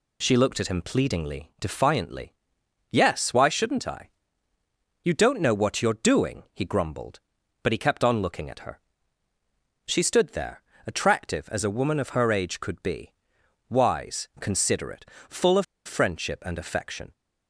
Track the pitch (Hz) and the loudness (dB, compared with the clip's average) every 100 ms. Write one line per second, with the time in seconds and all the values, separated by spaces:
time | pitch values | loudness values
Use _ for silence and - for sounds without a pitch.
0 | _ _ - 123 127 - 98 90 - 127 | _ _ 2 4 4 0 -2 -4 -2 -2
1 | 135 90 73 71 - _ - - 139 147 | 0 -2 -4 -8 -12 _ -8 2 2 2
2 | 82 65 - _ _ _ _ _ _ 120 | -4 -10 -14 _ _ _ _ _ _ 4
3 | 262 - - 123 143 - 226 277 - 69 | 4 2 0 4 4 2 -2 -2 -6 -10
4 | - _ _ _ _ _ _ _ _ _ | -16 _ _ _ _ _ _ _ _ _
5 | 170 156 226 277 147 104 104 - 113 110 | -4 2 2 4 0 2 0 0 -2 2
6 | - 262 80 - _ - 98 101 80 71 | 2 4 2 -6 _ -8 -2 -2 -2 -8
7 | 58 - _ _ _ _ 110 110 147 - | -14 -18 _ _ _ _ -2 0 0 2
8 | 120 113 90 - 73 - - - _ _ | 2 2 -2 -4 -12 -12 -16 -16 _ _
9 | _ _ _ _ _ _ _ _ - - | _ _ _ _ _ _ _ _ -4 0
10 | - 240 165 - 62 - _ _ - - | 4 2 2 -4 -8 -12 _ _ -10 0
11 | 190 208 - 82 - 107 101 107 139 151 | 2 2 -2 -6 -4 -2 0 0 0 0
12 | 127 123 117 104 90 - - 85 95 65 | -2 2 2 2 -2 -6 -8 -6 -6 -6
13 | - _ _ _ _ _ _ 123 117 78 | -10 _ _ _ _ _ _ 2 2 2
14 | 64 - - - - 95 - 101 67 - | -6 -10 -12 -10 -4 -2 0 0 -2 -12
15 | - - - - 180 190 185 _ - - | -20 -20 -16 0 2 2 0 _ -10 -2
16 | 113 85 - 76 90 82 - - - - | 0 0 -8 -8 -6 -8 -4 -6 -6 -14
17 | - _ _ _ | -14 _ _ _